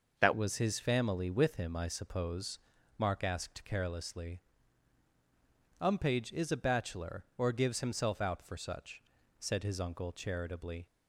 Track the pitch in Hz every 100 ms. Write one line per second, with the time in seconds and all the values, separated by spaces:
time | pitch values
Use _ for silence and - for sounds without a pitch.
0 | _ _ 101 110 104 - 113 - - 123
1 | 117 92 90 95 151 - 85 85 85 -
2 | 101 95 85 87 98 - _ _ _ -
3 | 107 95 98 90 - - - 101 90 85
4 | - 90 85 90 _ _ _ _ _ _
5 | _ _ _ _ _ _ _ _ 175 202
6 | 151 123 117 156 165 139 131 123 - 95
7 | 82 82 - - 123 120 131 117 123 113
8 | 113 101 98 87 - - - 82 - -
9 | _ _ _ _ - 101 101 92 87 85
10 | 90 - - 87 85 87 87 85 87 _